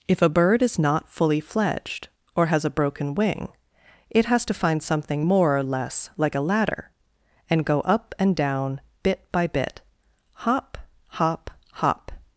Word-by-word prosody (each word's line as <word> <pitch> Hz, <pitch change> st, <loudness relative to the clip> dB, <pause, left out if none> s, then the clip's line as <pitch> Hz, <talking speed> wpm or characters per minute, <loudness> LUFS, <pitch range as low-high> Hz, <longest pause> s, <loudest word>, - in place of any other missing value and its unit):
If 185 Hz, -2 st, +2 dB
a 170 Hz, -, +7 dB
bird 175 Hz, +9 st, +5 dB
is 245 Hz, -7 st, +2 dB
not 150 Hz, 0 st, +1 dB
fully 155 Hz, -2 st, +1 dB
fledged 205 Hz, +8 st, -3 dB, 0.3 s
or 170 Hz, -1 st, +4 dB
has 155 Hz, -2 st, +1 dB
a -, -, +2 dB
broken 145 Hz, -1 st, -2 dB
wing, 215 Hz, +4 st, -1 dB, 0.6 s
it 225 Hz, 0 st, +4 dB
has 240 Hz, 0 st, +2 dB
to 215 Hz, -, -1 dB
find 165 Hz, -5 st, 0 dB
something 150 Hz, 0 st, -2 dB
more 175 Hz, -5 st, +4 dB
or 140 Hz, -, 0 dB
less 130 Hz, -1 st, -4 dB
like 150 Hz, -2 st, 0 dB
a -, -, +1 dB
ladder; 205 Hz, +8 st, 0 dB, 0.6 s
and 160 Hz, -2 st, +2 dB
go 150 Hz, -2 st, +2 dB
up 225 Hz, +4 st, 0 dB
and 190 Hz, -1 st, +3 dB
down 135 Hz, -2 st, -1 dB, 0.2 s
bit 195 Hz, -1 st, -1 dB
by 175 Hz, -1 st, +1 dB
bit: 135 Hz, -5 st, -4 dB, 0.5 s
hop, -, -, -2 dB, 0.3 s
hop, 160 Hz, 0 st, -2 dB, 0.2 s
hop. -, -, -1 dB
160 Hz, 165 wpm, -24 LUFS, 145-190 Hz, 0.6 s, a